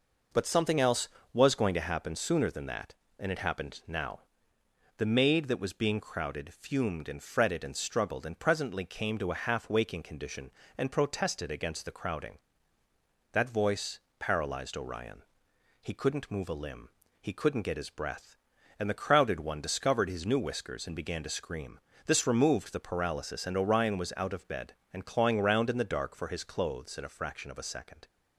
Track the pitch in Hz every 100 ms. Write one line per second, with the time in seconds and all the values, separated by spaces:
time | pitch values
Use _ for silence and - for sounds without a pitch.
0 | _ _ _ 117 - 170 165 156 127 120
1 | - - _ 113 135 - 104 85 80 82
2 | 82 80 - 170 101 76 67 55 - -
3 | _ - 101 92 90 - - - - 82
4 | 67 50 _ _ _ _ _ _ _ -
5 | 107 117 139 165 135 120 98 - 110 107
6 | - - 73 73 71 - - 139 117 85
7 | 73 73 - - 110 85 - - - 117
8 | 101 67 80 - - 160 135 95 90 -
9 | 107 110 95 82 - 117 - 107 113 85
10 | - 73 71 - 67 _ - - 135 -
11 | 143 - 190 - 85 76 85 78 - -
12 | 92 78 53 50 _ _ _ _ _ _
13 | _ _ _ 107 123 113 104 101 - -
14 | _ _ - 90 71 65 65 73 64 60
15 | 60 52 _ _ _ _ _ _ - 110
16 | 135 147 - 101 90 76 73 62 57 _
17 | _ _ - 95 151 135 95 76 71 -
18 | 73 - - _ _ _ _ - 104 104
19 | - 147 123 80 78 76 76 - 135 120
20 | 92 90 87 135 80 - - 60 - 82
21 | 82 82 78 - - 82 64 - _ -
22 | - 156 - 117 151 117 - - - 87
23 | 87 76 - - 90 92 95 110 113 98
24 | 87 - 95 95 _ 67 60 - _ 90
25 | - - 117 110 101 107 117 123 104 76
26 | 69 - 85 87 - - 85 64 - -
27 | 71 - 78 - 71 65 - 64 - -
28 | - _ _